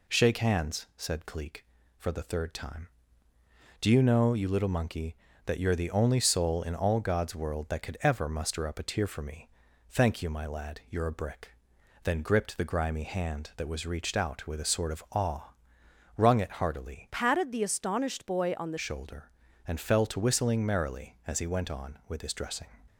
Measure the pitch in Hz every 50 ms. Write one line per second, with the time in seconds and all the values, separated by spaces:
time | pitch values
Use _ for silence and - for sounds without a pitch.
0 | _ _ - - 120 117 113 - 113 113 107 87 78 78 82 - - _ _ -
1 | - - 82 76 - - - 80 73 78 - - _ _ _ _ _ _ _ _
2 | - 90 80 82 78 - 87 85 82 80 _ - - 69 71 80 82 - _ _
3 | _ _ _ _ _ _ _ _ _ _ _ _ - - - _ - 104 117 131
4 | 131 123 117 117 117 117 120 110 98 92 95 98 101 95 90 85 82 80 - 80
5 | 80 80 - _ _ _ _ _ _ - 85 82 90 92 90 85 87 82 87 101
6 | 117 120 127 127 - - - 92 85 82 82 87 85 85 87 85 95 101 110 117
7 | 107 98 90 87 87 82 - 80 78 76 76 76 76 - 82 78 - - 78 -
8 | - 151 127 - 80 73 78 78 78 - - - 80 76 - - 76 - - 107
9 | 104 98 - - 73 71 67 78 - _ - _ _ _ _ _ _ _ - -
10 | 127 113 - - - 82 78 76 76 76 73 76 73 73 76 - - - - 87
11 | 82 82 80 - 78 76 - _ - - - _ _ _ _ _ _ _ _ -
12 | - 90 85 80 76 - 101 107 - - - - 90 80 - 85 80 80 80 78
13 | 76 - - 95 87 82 76 73 76 - - - 80 73 82 76 - 82 87 82
14 | - - - 107 92 78 69 - - - 78 76 76 - - - 87 78 78 -
15 | - _ - 104 98 87 73 69 - - - _ _ _ _ _ _ - _ _
16 | _ - - - 107 117 123 113 92 - - - 95 85 71 67 65 - 67 -
17 | - _ - - 240 240 285 349 381 262 233 233 208 190 - - - 190 196 233
18 | 269 262 - - - - 185 180 180 175 180 - 170 165 156 156 - - - 69
19 | 69 71 73 73 - - _ _ _ _ _ _ _ - 80 - - - 110 110
20 | 110 - - 98 101 123 123 - 127 120 117 113 107 104 104 92 78 67 65 65
21 | 64 - - _ _ - 73 - 85 85 90 92 85 - 82 67 67 69 76 -
22 | _ - 82 71 - - - - 71 - - - - - - - - - _